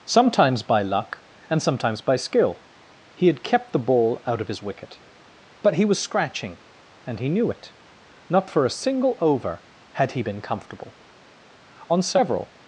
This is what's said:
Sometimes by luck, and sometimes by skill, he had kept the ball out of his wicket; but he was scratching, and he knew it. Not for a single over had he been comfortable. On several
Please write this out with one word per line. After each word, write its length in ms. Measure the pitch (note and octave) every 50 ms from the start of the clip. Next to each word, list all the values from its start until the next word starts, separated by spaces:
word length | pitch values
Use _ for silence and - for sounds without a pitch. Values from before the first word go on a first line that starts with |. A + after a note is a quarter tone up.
| _
Sometimes 580 | - - A3+ B3+ B3 - - D#3+ C3+ C3 A2+ -
by 180 | - A#2 G#2+
luck, 400 | G2+ G2 F#2+ G2+ A2 - - - - - - - - -
and 120 | D#3+ D#3
sometimes 400 | - E3+ C#3 - - A#2 A2 G#2+
by 140 | - - C3+
skill, 480 | B2+ - - - A#3+ F3 G2+ F2 - - - - - - - - - - - -
he 140 | - F3+
had 160 | F3 D3+ - -
kept 280 | - - A#3+ B3 -
the 80 | - D3
ball 420 | A#2 A#2+ C3 A#2+ A2+ A2+ B2 - -
out 160 | - A#2 G#2+
of 60 | G#2+
his 160 | - G#2+ - G#2
wicket; 360 | G2+ F#2+ - - - - - - - - - - - - - - - - -
but 140 | - G#3 E3+
he 100 | D3+ G#3
was 140 | G#3 G3 -
scratching, 580 | - - - G#3 E3+ C3+ - - - G2 E2+ - - - - - - - - - -
and 140 | C3 A#2 G2+
he 100 | B2 C#3
knew 220 | E3 G#3+ A#3+ C#3+
it. 220 | - - - - - - - - - - - - - - -
Not 220 | - E3 F#3+ F#3 -
for 160 | - D#3+ C3+
a 100 | A#2+ -
single 420 | - - C4 C4+ C4 B3 C4 A#3+ -
over 420 | E3 D#3 C#3+ A#2+ - F#2 E2 - - - - - - -
had 220 | - - C3+ - -
he 100 | D#3
been 200 | A2+ G#2+ G2+ G#2
comfortable. 540 | - - A2+ G#2 - - - - - - - - - - - - - - - - - - - - - - - - - -
On 120 | E3 F#3
several 540 | F3+ - - - A#3+ C#3 A2+ E2+ - - - - -